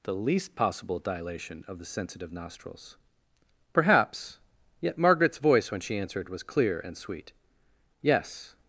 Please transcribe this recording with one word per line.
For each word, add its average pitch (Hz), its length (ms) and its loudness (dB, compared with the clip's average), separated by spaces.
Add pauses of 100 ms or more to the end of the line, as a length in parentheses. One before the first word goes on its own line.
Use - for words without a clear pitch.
the 98 100 -4
least 135 420 -2
possible 92 440 0
dilation 85 680 -6
of 92 120 -12
the 85 60 -12
sensitive 87 460 -8
nostrils? 85 680 -14 (760)
Perhaps. 160 640 4 (400)
Yet 170 180 -4
Margaret's 165 400 4
voice 135 360 4
when 98 100 -4
she 107 160 -4
answered, 95 320 -6
was 90 140 -8
clear 104 360 0
and 85 180 -12
sweet. - 360 -12 (680)
"Yes. - 540 0 (120)